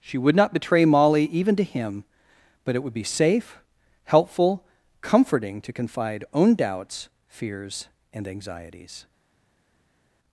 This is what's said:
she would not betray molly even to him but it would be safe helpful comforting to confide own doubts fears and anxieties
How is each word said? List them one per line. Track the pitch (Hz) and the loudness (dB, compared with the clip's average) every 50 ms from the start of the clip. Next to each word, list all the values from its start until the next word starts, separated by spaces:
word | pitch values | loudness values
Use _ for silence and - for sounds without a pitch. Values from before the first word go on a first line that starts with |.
she | _ - - | _ -6 -6
would | 131 123 143 156 | 2 2 4 4
not | 190 202 - | 4 2 2
betray | - 160 - - 180 170 165 | 0 -6 0 2 4 4 6
molly | 156 147 143 147 151 151 151 151 | 6 6 6 6 6 4 2 0
even | 151 165 165 185 220 208 | 0 -2 -2 0 0 0
to | 190 196 | 0 -2
him | - - 127 117 107 101 101 98 _ _ _ _ _ _ _ _ _ _ _ _ | -4 -4 -6 -6 -6 -8 -10 -14 _ _ _ _ _ _ _ _ _ _ _ _
but | 131 120 | -4 -4
it | 127 143 | -4 -4
would | 135 110 | -6 -8
be | 117 101 | -8 -8
safe | - - - 160 165 202 240 - - - - _ _ _ _ _ _ _ _ _ | -8 0 2 2 2 2 0 -4 -8 -20 -20 _ _ _ _ _ _ _ _ _
helpful | - - 156 175 175 - - 175 180 196 185 _ _ _ _ _ _ _ _ | 2 2 2 2 2 -2 0 0 0 0 -4 _ _ _ _ _ _ _ _
comforting | - - - 240 262 - - 123 107 98 98 104 | -4 2 4 4 4 4 0 -4 -4 -6 -10 -10
to | - - | -12 -12
confide | 120 - 123 110 - 131 113 110 107 104 - _ - | -8 -8 -8 -6 -6 -6 -6 -6 -8 -10 -12 _ 0
own | 143 180 226 233 | 2 4 4 4
doubts | - 131 101 95 92 101 _ - - - _ _ _ _ | 2 0 -4 -4 -8 -12 _ -16 -16 -16 _ _ _ _
fears | _ - - 120 107 101 98 98 98 - - - _ _ _ _ _ | _ -14 -10 -10 -10 -10 -10 -12 -12 -14 -14 -16 _ _ _ _ _
and | - 110 101 | -14 -12 -12
anxieties | 98 92 101 95 101 87 85 85 82 87 87 87 90 - - - _ _ _ _ _ _ _ _ _ _ _ _ _ _ _ _ _ _ _ _ _ _ _ _ _ | -10 -12 -12 -14 -14 -14 -14 -16 -18 -20 -20 -20 -20 -20 -20 -20 _ _ _ _ _ _ _ _ _ _ _ _ _ _ _ _ _ _ _ _ _ _ _ _ _